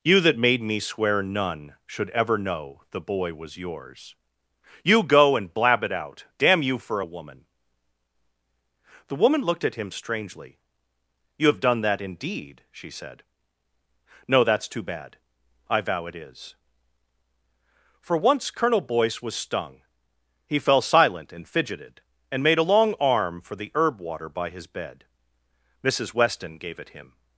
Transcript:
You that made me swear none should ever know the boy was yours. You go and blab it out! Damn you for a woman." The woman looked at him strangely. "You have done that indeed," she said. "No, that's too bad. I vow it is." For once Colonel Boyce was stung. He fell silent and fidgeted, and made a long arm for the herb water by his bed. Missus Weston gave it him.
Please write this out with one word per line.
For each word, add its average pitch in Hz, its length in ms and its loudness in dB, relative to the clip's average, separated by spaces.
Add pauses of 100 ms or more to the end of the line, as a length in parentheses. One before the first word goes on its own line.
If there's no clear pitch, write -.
You 185 180 6
that 160 160 4
made 123 260 2
me 107 160 -2
swear 104 420 0
none 92 540 -4 (100)
should 101 240 -6
ever 113 280 0
know 80 520 -6
the 95 120 -8
boy 90 340 -4
was 78 220 -14
yours. 76 580 -14 (680)
You 214 200 4
go 143 320 6
and 98 180 -4
blab 113 300 4
it 101 80 -4
out! 78 340 -8 (140)
Damn 165 240 4
you 131 160 -2
for 104 220 -4
a 95 60 -2
woman." 76 420 -14 (1600)
The 139 80 -4
woman 269 260 4
looked 190 220 0
at 135 100 0
him 101 160 -6
strangely. 101 680 -8 (800)
"You 151 120 4
have 101 100 2
done 120 220 2
that 104 200 0
indeed," 95 720 -8
she - 200 -16
said. - 340 -16 (1040)
"No, 127 160 6
that's 107 240 2
too 110 140 -8
bad. 80 340 -10 (520)
I 110 120 0
vow 90 260 -4
it 82 80 -12
is." 73 400 -16 (1500)
For 170 160 -2
once 247 360 2
Colonel 233 280 2
Boyce 117 400 0
was 117 140 -8
stung. 71 480 -6 (640)
He 147 140 -2
fell 139 200 4
silent 107 520 2
and 85 160 -16
fidgeted, 90 540 -6 (280)
and 135 120 -4
made 160 160 4
a 165 120 0
long 220 300 4
arm 101 400 0
for 101 160 -12
the 104 180 -10
herb 151 240 0
water 80 300 -8
by 87 200 -4
his 87 200 -12
bed. 76 380 -12 (760)
Missus 127 320 -2
Weston 98 420 0
gave 82 220 -12
it - 120 -14
him. 73 280 -20 (180)